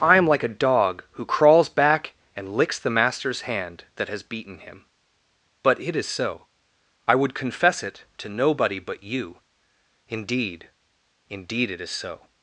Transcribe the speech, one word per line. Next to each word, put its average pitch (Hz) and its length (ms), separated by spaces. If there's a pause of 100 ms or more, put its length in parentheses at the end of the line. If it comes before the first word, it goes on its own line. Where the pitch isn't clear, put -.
I 170 160
am 185 80
like 151 160
a - 200
dog 110 500
who - 140
crawls 156 440
back 151 440 (220)
and 98 200
licks 147 240
the 135 100
master's 120 520
hand 92 420 (140)
that 101 120
has 101 140
beaten 98 340
him. - 280 (760)
But 131 180
it 156 160
is 147 120
so, 98 380 (600)
I 123 120
would 135 180
confess 151 480
it - 220 (140)
to 107 100
nobody 117 500
but 92 240
you, 101 360 (680)
indeed, 110 600 (600)
indeed 104 400
it 87 120
is 85 100
so. - 380 (140)